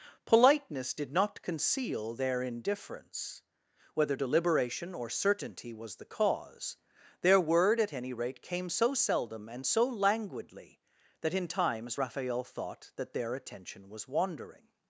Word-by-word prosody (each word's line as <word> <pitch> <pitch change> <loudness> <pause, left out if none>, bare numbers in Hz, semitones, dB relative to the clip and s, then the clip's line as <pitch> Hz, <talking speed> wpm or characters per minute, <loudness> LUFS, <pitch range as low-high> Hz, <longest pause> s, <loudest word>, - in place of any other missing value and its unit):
Politeness 230 - +5
did 145 -3 -6
not 195 +6 +1
conceal 160 - -1
their 130 0 -1
indifference; 130 - -5 0.5
whether 150 -2 +2
deliberation 160 +3 +1
or 120 -5 -6
certainty 200 - -1
was 110 -2 -10
the - - -15
cause, - - -2 0.5
their 190 +2 +8
word 180 +7 +4
at 210 -7 +2
any 130 -2 -5
rate 125 +2 -5
came 180 0 -4
so 230 +10 +3
seldom 110 - 0
and 125 +2 -8
so 230 - +4
languidly, 210 -2 -2 0.4
that 160 - -1
in 185 -2 -1
times 120 -7 -1
Raphael 125 -1 -2
thought - - -9
that - - -6
their 120 +1 -2
attention 95 -6 -12
was 110 +3 -9
wandering. 175 +9 -4
145 Hz, 135 wpm, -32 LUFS, 120-195 Hz, 0.5 s, their